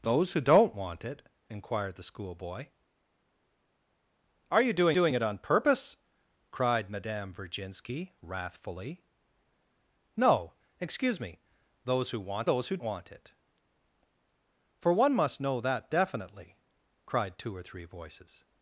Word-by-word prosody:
"Those 150 Hz, +11 st, +2 dB
who 165 Hz, -, +1 dB
don't 160 Hz, -, +8 dB
want 95 Hz, -4 st, -8 dB
it?" -, -, -10 dB, 0.2 s
inquired 105 Hz, -3 st, -5 dB
the 90 Hz, -, -9 dB
schoolboy. 90 Hz, -2 st, -10 dB, 1.8 s
"Are 220 Hz, -, +6 dB
you 240 Hz, -2 st, +2 dB
doing 175 Hz, -3 st, +4 dB
doing 170 Hz, -3 st, +4 dB
it 125 Hz, -, +1 dB
on 105 Hz, -2 st, -1 dB
purpose?" 275 Hz, -, +3 dB, 0.5 s
cried 120 Hz, -6 st, +1 dB
Madame 105 Hz, -1 st, -6 dB
Virginsky 100 Hz, -, -8 dB
wrathfully. 95 Hz, -, -9 dB, 1.1 s
"No. -, -, +4 dB, 0.2 s
Excuse 250 Hz, -8 st, 0 dB
me, 85 Hz, -, -10 dB, 0.4 s
those 130 Hz, 0 st, 0 dB
who 115 Hz, -, -5 dB
want 100 Hz, +4 st, -4 dB
those 125 Hz, -1 st, +1 dB
who 190 Hz, -, -3 dB
want 105 Hz, -5 st, -6 dB
it? -, -, -21 dB, 1.5 s
For 175 Hz, -, +4 dB
one 265 Hz, +8 st, +5 dB
must 225 Hz, -, +1 dB
know 135 Hz, -3 st, -1 dB
that 130 Hz, +1 st, -2 dB
definitely," 180 Hz, +4 st, -2 dB, 0.5 s
cried 95 Hz, -3 st, -2 dB
two 115 Hz, -5 st, -7 dB
or 90 Hz, -, -11 dB
three 90 Hz, -1 st, -14 dB
voices. 85 Hz, -2 st, -16 dB
115 Hz, 130 wpm, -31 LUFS, -, 1.8 s, don't